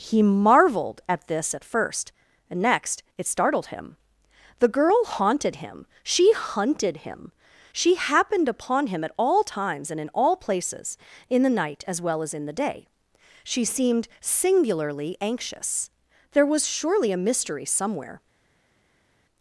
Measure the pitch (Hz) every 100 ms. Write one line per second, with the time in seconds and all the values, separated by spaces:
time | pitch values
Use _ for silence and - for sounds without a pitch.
0 | - 220 208 196 208 262 359 196 123 -
1 | - 180 - 160 156 143 - 226 175 -
2 | - _ _ _ _ 180 226 175 - -
3 | _ - 180 - 214 262 - - 78 -
4 | _ _ _ _ - _ 240 262 320 453
5 | 453 - 196 294 190 143 127 78 - _
6 | - - 370 440 - - 220 302 190 151
7 | 120 76 - _ _ _ - - 339 359
8 | - 302 403 392 277 220 - 262 277 180
9 | 160 - 240 381 427 208 196 147 143 156
10 | 151 - 277 370 - 185 - - - -
11 | - - _ 247 262 226 156 147 - 170
12 | 175 160 156 151 147 156 277 - _ _
13 | _ _ _ - - 254 220 - 247 233
14 | 226 _ - - 370 381 254 165 147 143
15 | 151 - 208 240 - - - - - _
16 | _ _ _ 285 285 302 - - 302 403
17 | 240 185 190 247 - 147 139 - 196 180
18 | - - _ _ _ _ _ _ _ _
19 | _ _ _ _